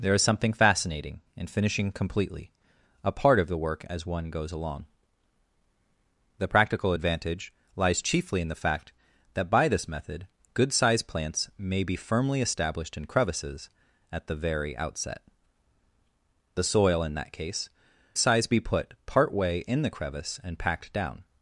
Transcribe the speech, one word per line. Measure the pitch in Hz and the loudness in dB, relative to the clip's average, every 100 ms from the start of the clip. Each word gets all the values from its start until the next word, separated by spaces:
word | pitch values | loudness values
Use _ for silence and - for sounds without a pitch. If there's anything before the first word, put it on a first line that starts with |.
There | 101 | 4
is | 101 | 4
something | - 107 113 | 4 4 0
fascinating | 110 107 95 87 76 73 71 _ - | 6 6 6 0 -6 -8 -12 _ -10
in | |
finishing | 107 - 104 - 98 | -4 0 2 2 -2
completely | - 95 104 95 82 - _ _ _ _ _ | -2 0 0 0 -4 -12 _ _ _ _ _
a | 98 | -2
part | - 143 117 | 4 6 6
of | 85 | 4
the | 85 | 0
work | 80 78 - | -2 -4 -6
as | 87 | -6
one | 85 85 82 | -4 -4 -4
goes | 80 78 | -6 -6
along. | 85 80 73 73 _ _ _ _ _ _ _ _ _ _ _ _ _ _ _ | -6 -6 -6 -12 _ _ _ _ _ _ _ _ _ _ _ _ _ _ _
The | 95 | 4
practical | 107 107 107 98 | 4 4 2 2
advantage | 85 85 82 82 87 - _ _ - | 2 0 0 -4 -6 -8 _ _ 0
lies | 92 87 | 2 2
chiefly | - 170 - 95 | 0 -2 0 -4
in | 82 | -2
the | 80 | -2
fact | 85 76 - _ _ _ _ | -2 -2 -6 _ _ _ _
that | - 90 | -6 2
by | 110 156 | 2 4
this | 101 - | 0 -2
method | 76 - 80 92 _ _ | -10 -8 -12 -12 _ _
good | - 139 | 0 2
sized | - 120 113 - | 2 2 2 -2
plants | 82 78 - - - | -4 -4 -6 -8 -8
may | 95 95 | -4 -2
be | 95 90 | -2 -4
firmly | - 113 135 139 | -2 0 0 0
established | 120 - 80 80 80 - | -2 -2 -4 -4 -8 -10
in | 78 | -2
crevices | 127 107 - 71 71 - _ _ _ _ | 0 0 -2 -8 -10 -14 _ _ _ _
at | 82 - | -10 -6
the | 78 | -4
very | 82 78 73 60 | -2 -2 -2 -4
outset. | 78 - - - _ _ _ _ _ _ _ _ _ _ _ _ _ - | -8 -6 -10 -10 _ _ _ _ _ _ _ _ _ _ _ _ _ -4
The | |
soil | 90 107 98 85 | 2 4 4 4
in | 80 73 | 0 -4
that | - | -8
case | - 82 - - _ _ _ _ - | -8 -8 -8 -10 _ _ _ _ 0
sized | 127 117 113 | 4 4 4
be | 113 | 0
put | - 85 - - - | 2 -2 -2 -16 -2
part | 135 151 | 2 2
way | 98 90 87 - | 2 0 -2 -2
in | 131 | -2
the | 143 | -2
crevice | - 71 71 76 - | -4 -8 -6 -10 -10
and | 92 82 | -10 -4
packed | 90 82 - | -2 -4 -6
down. | 104 85 - - _ | -6 -6 -8 -20 _